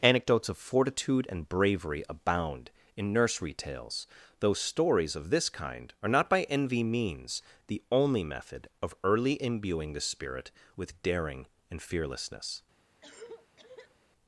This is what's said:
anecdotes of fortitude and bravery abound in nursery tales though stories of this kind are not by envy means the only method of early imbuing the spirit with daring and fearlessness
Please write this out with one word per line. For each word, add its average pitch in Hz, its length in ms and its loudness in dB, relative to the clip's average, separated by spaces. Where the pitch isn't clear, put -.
anecdotes 123 460 6
of 101 80 -6
fortitude 131 720 2
and 82 180 -6
bravery 87 600 2
abound 78 640 -2
in 101 160 -2
nursery 113 400 2
tales 64 540 -8
though 104 160 4
stories 110 600 2
of 78 140 -8
this 160 180 2
kind 62 540 -8
are 104 80 -2
not 139 180 4
by 190 160 2
envy 131 400 0
means 110 600 -2
the - 240 -6
only 131 320 4
method 64 440 -10
of - 220 -6
early 120 380 2
imbuing 95 520 -2
the 71 80 -6
spirit 64 480 -6
with 90 240 -10
daring 80 460 -2
and - 120 -8
fearlessness - 800 -6